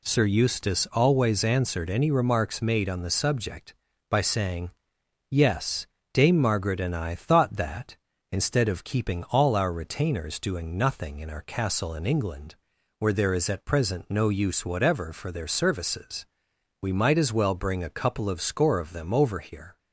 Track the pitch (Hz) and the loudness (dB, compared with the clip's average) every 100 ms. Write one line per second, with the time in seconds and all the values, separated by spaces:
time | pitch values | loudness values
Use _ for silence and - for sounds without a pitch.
0 | - - 104 104 123 - - 90 - 117 | 0 2 4 4 2 2 -2 -2 -2 2
1 | 127 135 120 104 110 131 123 92 82 104 | 4 4 2 2 2 2 0 -2 -2 0
2 | 151 135 123 117 107 - 113 113 95 90 | 2 2 2 2 0 -2 0 0 0 -4
3 | 87 - 143 139 - - - _ _ _ | -4 -2 0 -2 -6 -12 -18 _ _ _
4 | _ 107 - 113 98 87 87 _ _ _ | _ 0 2 0 -2 -4 -8 _ _ _
5 | _ _ _ 139 139 85 - - - _ | _ _ _ 4 4 2 -6 -8 -10 _
6 | _ - 151 175 120 104 98 92 90 85 | _ 2 4 6 4 2 0 -2 -2 -2
7 | 82 87 - 165 131 104 76 80 - - | -4 -8 2 4 4 -2 -4 -6 -12 -18
8 | _ _ _ 98 - 127 110 90 - 131 | _ _ _ -2 0 2 2 -2 -4 -4
9 | 113 87 85 127 143 104 92 82 80 - | -2 -6 0 2 4 2 0 -2 -6 -2
10 | 160 117 78 - 104 87 82 90 131 - | 0 0 -4 -6 -4 -4 -4 0 0 -2
11 | 76 73 80 76 - - 107 - 85 80 | -10 -8 -10 -10 -8 -4 -2 -2 -4 -4
12 | 90 156 104 73 76 - _ _ _ _ | 0 0 -2 -8 -16 -20 _ _ _ _
13 | 107 101 98 92 87 98 - 143 123 90 | 0 2 2 2 0 -4 0 0 0 -4
14 | - 104 110 98 101 - 90 87 135 139 | -2 0 2 2 0 -2 -4 0 2 0
15 | 82 - 95 85 80 - 180 139 - - | -6 -8 -8 -8 -4 0 0 0 -6 -8
16 | - - - _ _ _ _ _ 98 95 | -10 -14 -14 _ _ _ _ _ -2 2
17 | 120 156 139 110 98 90 98 92 82 - | 2 2 2 2 0 0 -2 -2 -4 -4
18 | 127 - 101 87 - - 156 98 78 85 | -4 -2 -4 -2 -4 2 2 2 -2 -8
19 | 80 120 143 95 - 87 85 _ _ | -2 2 2 0 -8 -18 -18 _ _